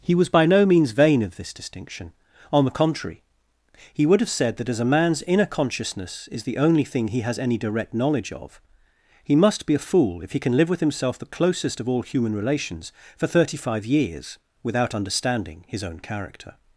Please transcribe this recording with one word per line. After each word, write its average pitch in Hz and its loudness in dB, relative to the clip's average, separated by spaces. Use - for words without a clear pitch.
He 175 2
was 175 4
by 160 6
no 190 6
means 170 6
vain 139 4
of 98 -4
this - -12
distinction; - -14
on 143 6
the 131 2
contrary, 147 -2
he 135 0
would 202 4
have - -2
said 117 -2
that 123 -6
as 113 -4
a 120 2
man's 160 2
inner 185 2
consciousness - -6
is 113 -10
the 123 -6
only 151 4
thing 117 -2
he 117 -2
has 117 -4
any 123 0
direct 107 -4
knowledge 123 -2
of, - -14
he 143 2
must 202 4
be 156 2
a 139 -2
fool 101 2
if 92 -12
he 135 -4
can 123 0
live 165 4
with 180 -2
himself 135 -2
the - -12
closest - -2
of 110 -4
all 123 0
human 113 -2
relations 104 -6
for 160 -2
thirty 160 2
five 110 -4
years 113 -2
without 120 0
understanding 98 -4
his 101 -8
own 82 -10
character. - -12